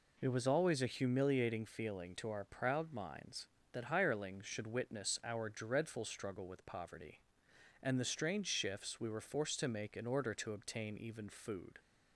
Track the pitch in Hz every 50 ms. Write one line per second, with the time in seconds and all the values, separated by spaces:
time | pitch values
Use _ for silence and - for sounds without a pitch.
0 | _ _ _ - - 131 123 127 123 131 139 165 185 180 160 127 131 113 - -
1 | 135 127 123 131 139 143 139 131 120 117 113 110 110 - - - 113 110 101 92
2 | 87 90 90 - - 110 107 104 98 _ - - 123 123 139 156 165 160 151 113
3 | 95 78 67 - - - - - - _ _ _ _ _ - 127 117 135 156 185
4 | 196 160 117 104 101 95 95 98 101 - - - 113 110 113 123 - - - 104
5 | 95 - - - - 117 117 117 113 107 107 - 107 110 127 143 160 - - 127
6 | 110 - - - - 98 92 98 95 90 92 - _ - - 92 85 - 85 82
7 | 85 76 - - _ _ _ _ _ _ - - - - - - - 135 131 127
8 | 123 - - - 156 160 196 214 190 - - - - 98 95 104 - - - -
9 | 120 113 107 110 - - - 143 151 - - - 160 131 110 104 104 104 - 90
10 | 113 120 127 139 127 117 104 - - 113 107 101 - - - 117 110 107 107 -
11 | 113 113 107 113 107 98 - - - - 107 87 - - - - _ _ _ _
12 | _ _ _